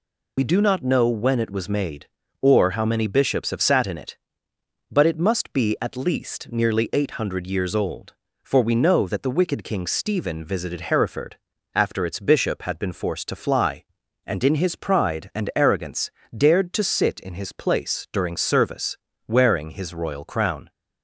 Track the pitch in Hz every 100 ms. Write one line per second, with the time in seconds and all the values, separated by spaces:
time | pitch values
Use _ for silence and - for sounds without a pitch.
0 | _ _ _ - 127 185 208 190 127 131
1 | 120 110 120 127 113 95 98 104 90 73
2 | - _ _ _ 139 123 92 95 110 113
3 | 110 123 135 85 - 92 - 135 107 82
4 | - - _ _ _ _ _ _ _ 131
5 | 156 151 185 233 - 135 110 104 120 127
6 | 151 156 - - 127 117 117 110 113 143
7 | 143 - 107 92 90 95 90 107 95 73
8 | - _ _ _ _ 135 113 117 156 165
9 | 95 98 127 139 180 123 - 101 87 -
10 | - 202 95 80 80 95 87 85 87 151
11 | 107 - 62 - _ _ _ 101 104 -
12 | 85 - 98 143 - 76 - 82 95 -
13 | 92 80 - - - 131 87 69 _ _
14 | _ _ - 90 135 151 175 - - 185
15 | 95 80 95 - 104 - 143 95 78 67
16 | - _ _ 110 147 180 180 - 196 -
17 | 139 - 92 90 98 - - 127 - -
18 | - 104 87 85 - 143 113 - - -
19 | _ _ - 120 127 85 78 76 87 85
20 | 82 71 73 113 101 73 - _ _ _